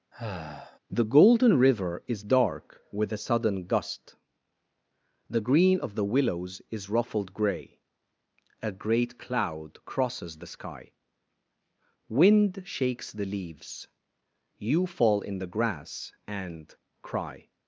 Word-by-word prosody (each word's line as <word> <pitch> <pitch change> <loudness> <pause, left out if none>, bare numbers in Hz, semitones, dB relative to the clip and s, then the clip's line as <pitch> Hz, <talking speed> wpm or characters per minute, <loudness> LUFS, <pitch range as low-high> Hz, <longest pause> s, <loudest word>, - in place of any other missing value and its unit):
The 120 - +2
golden 215 - +8
river 110 -10 +2
is 105 -4 -4
dark 120 +1 0
with 105 +2 -2
a 110 - -3
sudden 105 -3 0
gust. - - -3 1.1
The 115 0 -1
green 175 - +4
of 105 - -6
the 105 -2 0
willows 95 -6 -1
is 105 -3 -8
ruffled 110 -5 -1
grey, 105 0 -3 0.8
A 110 - -3
great 115 +5 -1
cloud 80 - -4
crosses 125 -11 -3
the - - -13
sky. - - -12 1.2
Wind 195 - +5
shakes 125 -9 -3
the 105 -1 -4
leaves, 95 -6 -8 0.7
you 150 - +1
fall 110 - +2
in 100 -1 -6
the 95 -1 -6
grass 105 -6 -4 0.2
and 90 -6 -8 0.3
cry. - - -7
110 Hz, 115 wpm, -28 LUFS, 95-130 Hz, 1.2 s, golden